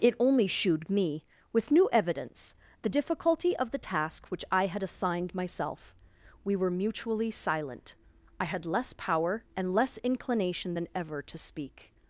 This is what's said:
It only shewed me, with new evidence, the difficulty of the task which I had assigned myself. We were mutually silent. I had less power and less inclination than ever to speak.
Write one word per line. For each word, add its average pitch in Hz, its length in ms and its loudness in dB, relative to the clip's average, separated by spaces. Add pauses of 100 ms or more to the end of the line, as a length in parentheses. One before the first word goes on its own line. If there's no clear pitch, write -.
It 233 180 6
only 254 280 4
shewed 160 420 0
me, 180 340 0 (300)
with 226 160 2
new 339 220 6
evidence, 160 640 0 (260)
the 220 80 -2
difficulty 330 680 0
of 233 140 -2
the - 140 -6
task 160 440 -2
which - 240 -6
I 190 160 4
had 190 160 -4
assigned 175 500 -2
myself. 180 640 -4 (500)
We 202 100 0
were 185 140 2
mutually 214 640 -2
silent. 156 640 -2 (440)
I 190 60 0
had 170 220 -6
less 196 260 0
power 175 500 0 (140)
and 185 160 -2
less 247 300 2
inclination 208 720 -2
than 170 200 -4
ever 156 280 -6
to - 160 -8
speak. - 560 -6 (160)